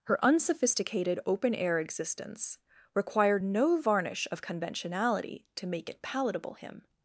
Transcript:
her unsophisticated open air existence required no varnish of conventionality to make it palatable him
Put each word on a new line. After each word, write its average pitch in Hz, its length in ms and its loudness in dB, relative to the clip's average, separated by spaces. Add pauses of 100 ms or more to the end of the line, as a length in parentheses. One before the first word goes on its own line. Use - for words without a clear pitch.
her - 200 2
unsophisticated 226 1000 2
open 208 300 2
air 170 240 0
existence - 800 -8 (340)
required 202 500 4
no 247 380 4
varnish 202 500 0
of 175 120 -6
conventionality 180 1040 -4 (100)
to - 100 -8
make 175 240 -4
it - 140 -12
palatable - 540 -4
him - 320 -14 (180)